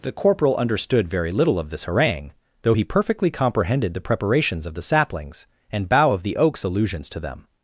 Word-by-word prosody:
The - - -6
corporal 190 -9 +2
understood 115 -2 0
very 85 -1 -3
little 90 -2 +2
of 75 -2 -7
this 75 - -4
harangue, 70 -1 0 0.3
though 115 - +4
he 110 -1 +2
perfectly 205 - 0
comprehended 125 - -1
the 95 - -6
preparations 100 - 0
of 85 - -9
the 85 - -9
saplings, 85 - 0 0.3
and 100 -4 -4
Bough - - +5
of 95 -3 -2
the 100 - -4
Oak's 155 -7 +2
allusions 95 -5 -2
to - - -8
them. - - -11
105 Hz, 195 wpm, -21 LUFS, 85-135 Hz, 0.3 s, Bough